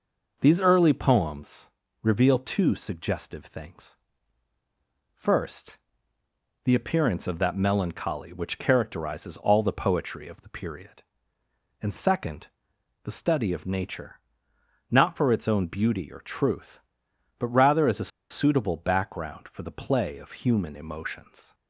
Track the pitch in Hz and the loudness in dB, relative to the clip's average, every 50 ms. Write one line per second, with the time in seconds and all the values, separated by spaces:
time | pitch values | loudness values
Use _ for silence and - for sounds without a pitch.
0 | _ _ _ _ _ _ _ _ - 139 175 185 190 185 185 185 175 160 135 - | _ _ _ _ _ _ _ _ 4 4 4 6 4 4 6 6 6 4 4 2
1 | - - 127 107 85 76 73 73 76 - - - - _ _ _ _ _ _ _ | 2 4 4 4 2 0 -6 -10 -12 -14 -14 -16 -16 _ _ _ _ _ _ _
2 | - 110 107 104 127 135 131 123 - - - - 190 143 98 - - - 90 82 | 0 0 4 4 4 4 4 2 0 -4 -2 2 2 2 2 0 -4 -8 -8 -6
3 | - - 95 - - - - 78 - - - - 76 80 - - - - _ _ | -4 -4 -4 -4 -6 -10 -10 -14 -14 -12 -14 -12 -12 -12 -16 -20 -20 -20 _ _
4 | _ _ _ _ _ _ _ _ _ _ _ _ _ _ _ _ _ _ _ _ | _ _ _ _ _ _ _ _ _ _ _ _ _ _ _ _ _ _ _ _
5 | _ _ _ _ - 208 196 123 80 - - - - - - _ _ _ _ _ | _ _ _ _ 0 2 2 2 0 -4 -10 -12 -12 -14 -20 _ _ _ _ _
6 | _ _ _ _ _ _ _ _ _ _ _ _ _ 127 123 120 123 - - 165 | _ _ _ _ _ _ _ _ _ _ _ _ _ 2 2 2 2 0 0 2
7 | 156 123 90 87 - 92 85 82 92 90 85 95 95 101 101 101 92 87 - - | 2 2 0 0 -4 -6 -2 -2 -2 -2 0 0 0 2 2 2 0 -2 -6 -6
8 | - 92 78 73 - 82 87 85 87 - - _ - - 131 123 107 - - 82 | -6 -6 -6 -6 -8 -12 -8 -8 -8 -8 -8 _ 0 2 2 2 2 -2 -6 -8
9 | 78 76 78 - - 90 80 - - - 104 107 104 - - - - 101 90 82 | -6 -6 -6 -6 -6 -8 -8 -4 2 4 4 4 4 0 -4 0 0 0 0 0
10 | - - - 73 76 78 85 - _ - - - - 85 76 80 95 - _ - | -2 -6 -12 -12 -14 -14 -16 -16 _ -18 -14 -10 -10 -10 -10 -12 -16 -20 _ -20
11 | _ _ _ _ _ _ _ _ _ _ _ _ _ _ _ _ - 104 - - | _ _ _ _ _ _ _ _ _ _ _ _ _ _ _ _ -4 -2 0 2
12 | - 185 190 - - 82 76 - - _ _ _ _ _ _ _ _ _ _ _ | 2 2 0 0 -4 -10 -10 -10 -16 _ _ _ _ _ _ _ _ _ _ _
13 | _ - - - - - 165 143 120 95 87 80 - 92 95 95 90 - - - | _ -4 -4 -2 0 0 0 2 0 -2 -2 -4 -4 -4 -4 -4 -4 -6 -8 -12
14 | 73 - - _ _ _ _ _ _ _ _ _ _ _ _ _ _ _ 117 127 | -14 -16 -20 _ _ _ _ _ _ _ _ _ _ _ _ _ _ _ 4 4
15 | 156 180 170 - 156 131 117 107 - 110 107 101 92 82 - 101 104 117 110 98 | 4 2 0 0 2 2 2 2 2 0 0 0 0 -2 -2 -2 -2 0 0 -2
16 | 76 69 69 73 - - - - 143 127 92 - - - - _ _ _ _ _ | -6 -10 -14 -16 -14 -12 -4 0 0 0 0 -2 -8 -20 -20 _ _ _ _ _
17 | _ _ _ _ _ _ _ _ 127 120 120 131 131 143 147 160 156 127 101 - | _ _ _ _ _ _ _ _ -6 0 4 6 6 6 6 4 2 2 2 2
18 | 101 - _ _ _ _ - - - 147 143 135 104 98 85 78 _ 92 90 95 | -2 -4 _ _ _ _ -2 2 2 4 4 2 0 0 -4 -2 _ 0 0 0
19 | 101 _ - 90 80 76 78 85 - - _ - 87 85 - - - - 135 123 | -2 _ -8 -8 -8 -8 -10 -14 -18 -16 _ -12 -12 -10 -12 -12 -2 0 0 0
20 | 101 76 71 69 - - - - - 123 117 107 90 78 73 73 78 78 78 78 | 0 -2 -6 -10 -14 -16 -18 -4 0 2 2 2 0 -4 -8 -12 -12 -10 -10 -8
21 | 80 - - - - - _ - - - _ _ _ | -8 -10 -10 -10 -16 -20 _ -20 -20 -20 _ _ _